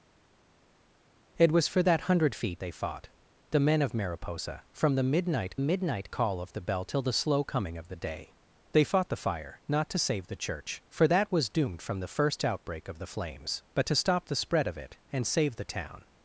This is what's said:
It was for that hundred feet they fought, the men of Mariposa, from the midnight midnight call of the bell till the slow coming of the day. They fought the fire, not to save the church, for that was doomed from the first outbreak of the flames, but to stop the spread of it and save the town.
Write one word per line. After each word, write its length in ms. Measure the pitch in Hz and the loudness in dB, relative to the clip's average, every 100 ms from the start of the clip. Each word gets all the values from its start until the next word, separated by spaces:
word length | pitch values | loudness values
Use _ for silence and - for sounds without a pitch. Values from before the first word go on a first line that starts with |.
| _ _ _ _ _ _ _ _ _ _ _ _ _ - | _ _ _ _ _ _ _ _ _ _ _ _ _ 4
It 140 | 165 | 6
was 160 | 165 - | 6 4
for 140 | 185 | 2
that 200 | 175 165 | 4 4
hundred 320 | - 180 156 | 4 4 4
feet 280 | - 104 87 | 2 -4 -2
they 100 | 90 | -6
fought, 380 | - 85 80 - _ _ _ _ | -4 -4 -4 -14 _ _ _ _
the 80 | 147 | 4
men 240 | 143 156 | 4 4
of 100 | 139 | 2
Mariposa, 720 | 113 95 85 - 82 - - - | 0 -2 -2 -6 -6 -8 -10 -14
from 240 | - 151 | 0 2
the 80 | 135 | 4
midnight 560 | 127 156 180 139 92 - | 2 2 2 0 -2 -2
midnight 540 | 139 185 180 104 - | 0 0 0 -2 -4
call 300 | - 113 92 | -2 0 0
of 100 | 90 | -6
the 100 | 110 | -6
bell 220 | 90 95 | -2 -2
till 200 | 95 139 | 0 -2
the 100 | 127 | 0
slow 320 | - 156 143 | 0 0 0
coming 320 | 143 135 90 82 | 0 -2 -2 -6
of 100 | 80 | -10
the 80 | |
day. 380 | 87 80 80 - _ _ _ _ | -6 -6 -6 -12 _ _ _ _
They 100 | 156 | 2
fought 260 | 151 190 185 | 4 2 0
the 80 | - | -2
fire, 440 | - 82 71 - - | -2 -4 -8 -14 -2
not 200 | 147 160 | -2 0
to 80 | 175 | -2
save 280 | - 107 90 | -2 -2 -4
the 80 | |
church, 480 | 95 - 76 - - _ | -8 -6 -6 -8 -12 _
for 180 | - 156 | 2 4
that 240 | 180 208 | 4 2
was 180 | 175 131 | 0 0
doomed 320 | 165 127 85 | 0 0 -2
from 200 | - 98 | -6 -6
the 80 | 92 | -4
first 340 | - 147 - | 0 0 0
outbreak 460 | 131 98 - 82 - | -2 -2 -6 -8 -8
of 100 | 80 | -10
the 80 | 87 | -8
flames, 560 | - 82 67 - - _ | -6 -6 -6 -8 -8 _
but 120 | - | -4
to 100 | - | 0
stop 320 | 151 - 180 - | 0 2 0 -2
the 80 | |
spread 320 | 143 - 160 120 | -6 0 0 0
of 100 | 82 | -6
it 200 | 67 - _ | -12 -18 _
and 120 | 135 | -4
save 300 | 120 - 147 | 0 2 0
the 100 | 117 | -2
town. 380 | 104 104 78 - - _ | -6 -6 -8 -14 -20 _